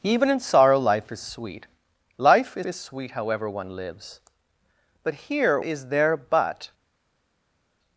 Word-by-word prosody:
Even 240 +7 +2
in 275 - 0
sorrow 135 - +5
life 105 -4 0
is - - -11
sweet; - - -12 0.5
life 210 - +5
is 185 - -7
is 180 -2 -7
sweet, 135 -8 -11
however 110 0 -5
one 95 -2 -10
lives. 95 - -13 0.8
But 160 - -3
here 285 - -1
is 150 -5 -7
there 150 +3 +2
but 130 -6 -2
135 Hz, 135 wpm, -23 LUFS, 110-180 Hz, 0.8 s, sorrow